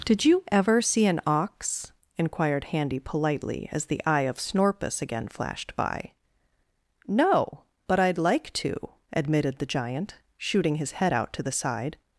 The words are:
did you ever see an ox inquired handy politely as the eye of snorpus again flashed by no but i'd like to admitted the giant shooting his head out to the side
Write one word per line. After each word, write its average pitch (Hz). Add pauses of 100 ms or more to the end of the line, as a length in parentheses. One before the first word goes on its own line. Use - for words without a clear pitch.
did 214
you 359
ever 214
see 220
an 175
ox - (260)
inquired 156
handy 147
politely -
as 151
the -
eye 151
of 131
snorpus -
again 117
flashed -
by - (960)
no 233 (200)
but 185
i'd 185
like 180
to - (360)
admitted 147
the 139
giant 131 (240)
shooting 165
his 151
head 180
out 117
to -
the 135
side 127 (200)